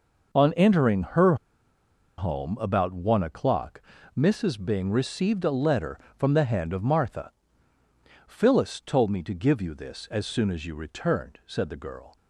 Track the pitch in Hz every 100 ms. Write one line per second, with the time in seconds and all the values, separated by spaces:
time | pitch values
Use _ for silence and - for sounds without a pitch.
0 | _ _ _ 139 147 - 208 180 127 98
1 | 87 - 185 147 _ _ _ _ _ _
2 | _ - 90 71 71 107 107 101 92 92
3 | 92 113 82 - 135 95 60 - _ -
4 | - - 160 220 202 104 90 98 95 110
5 | 135 - 185 214 170 131 151 127 76 71
6 | - _ 139 147 127 107 82 92 113 160
7 | 120 - - _ _ _ _ _ _ _
8 | _ - _ - 233 240 117 - - 139
9 | 107 98 85 90 120 139 87 73 131 -
10 | - 110 - - 104 85 80 76 78 -
11 | 170 117 64 - - - 87 - 71 64
12 | - _